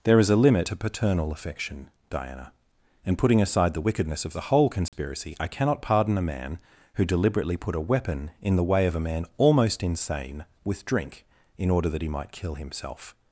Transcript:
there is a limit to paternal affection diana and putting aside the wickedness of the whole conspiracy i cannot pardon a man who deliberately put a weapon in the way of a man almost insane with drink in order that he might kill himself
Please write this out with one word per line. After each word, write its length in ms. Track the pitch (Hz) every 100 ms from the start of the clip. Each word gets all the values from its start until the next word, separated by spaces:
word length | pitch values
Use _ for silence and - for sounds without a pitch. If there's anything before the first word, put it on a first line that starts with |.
there 160 | - 113
is 120 | 104
a 40 |
limit 320 | 104 139 101
to 140 | 85 95
paternal 520 | 107 - 107 90 78
affection 600 | 76 - 71 - 71 67 _ _
diana 460 | 73 65 65 65 _ _ _ _ _
and 140 | - 90
putting 240 | 127 113
aside 320 | 98 101 87
the 80 | 80
wickedness 420 | 92 107 80 76
of 80 | 82
the 160 | 85 -
whole 220 | 139 143
conspiracy 680 | 101 85 - 71 69 78 76
i 80 | 82
cannot 340 | - 139 147
pardon 340 | - 107 107 101
a 120 | 85
man 300 | 67 65 85 _ _ _
who 100 | -
deliberately 540 | 90 87 104 101 76 87
put 180 | - 82
a 40 |
weapon 500 | 82 131 92 71 76 _
in 160 | 101 92
the 80 |
way 220 | 87 95 92
of 100 | 82
a 40 |
man 260 | 80 80 85 -
almost 480 | 147 147 110 -
insane 600 | 92 85 - 73 65 73 - _
with 220 | 196 190 -
drink 400 | 123 131 - _ _ _ -
in 120 | 92
order 200 | 87 82
that 120 | 78
he 60 | 78
might 240 | 73 71
kill 220 | - 87
himself 600 | 71 71 - 71 - - _ _